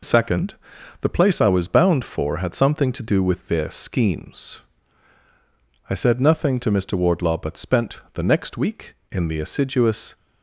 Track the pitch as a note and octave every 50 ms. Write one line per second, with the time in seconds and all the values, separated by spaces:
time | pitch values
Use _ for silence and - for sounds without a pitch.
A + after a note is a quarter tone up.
0 | - - - A#2 A2+ - F#2 F2+ E2+ - - _ _ - - - - - - -
1 | - - - - F3+ G#3 E3+ - B2 G#2 F#2 F2+ F2 - - B2 E3 G3 E3+ C3+
2 | - - - - C#2+ D2 D#2+ E2+ F#2+ B2 - - C3+ C#3+ D3+ - C#3 C3 B2+ -
3 | A#2 - G#2 G2 F#2+ F#2 F2+ - - - F2 D#2+ D2+ D#2+ - - - - - C3
4 | A#2 G2+ E2 - - - - - - - - - _ _ _ _ _ _ _ _
5 | _ _ _ _ _ _ _ _ _ _ _ _ _ _ _ _ _ - F#2+ -
6 | - B2 A#2 B2 C3 D3 D#3+ - - C#3+ C3 B2 - A#2 G2+ G2+ - - - F2+
7 | F2+ F2 E2+ E2 F2 E2 E2 E2 - F2 - - - - C3 A#2+ - - - -
8 | - _ _ - E2+ F#2+ C#3 E3 - - - A2 B2+ G#3 - - - - - _
9 | _ _ - F#2+ E2+ D#2+ D#2+ D#2 D2+ - - - C#3 C3+ - B2+ A#2+ A2+ G#2+ -
10 | - - - _ _ _ _ _